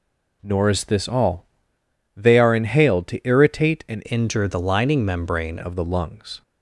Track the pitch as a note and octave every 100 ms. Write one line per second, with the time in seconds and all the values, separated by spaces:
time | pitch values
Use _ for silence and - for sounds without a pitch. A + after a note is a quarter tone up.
0 | _ _ _ _ G2+ G2 G#2 F#2+ - G2+
1 | - B2+ G#2 F2 _ _ _ _ _ _
2 | _ - A2+ A#2+ A#2 A2+ A2+ C3+ D3 F2+
3 | F2 - B2+ B2+ D3 - D#3 D#3+ - G#2+
4 | - A#2 A2+ A2+ G2+ F#2 F2+ F#2+ B2+ D3+
5 | G2+ F2 E2+ E2+ D#2+ E2+ F2+ F2+ E2+ F2+
6 | E2 G#2 - - _ _